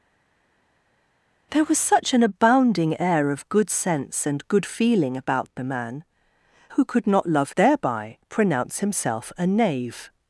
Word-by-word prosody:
There 310 +1 +2
was 310 -1 +2
such 400 -9 +2
an 245 - +5
abounding 225 -7 +3
air 160 -5 +1
of 140 - -9
good 210 0 +1
sense 165 -9 -1
and 145 -1 -5
good 200 -3 +2
feeling 185 - 0
about 130 0 -3
the 130 - -8
man, 130 +2 -7 0.6
who 285 - 0
could 240 -2 -2
not 195 -3 +2
love 140 -4 0
thereby 130 - +1
pronounce 170 - -1
himself 175 - -3
a 175 - -3
knave. 180 - -1
175 Hz, 140 wpm, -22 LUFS, 135-230 Hz, 0.6 s, an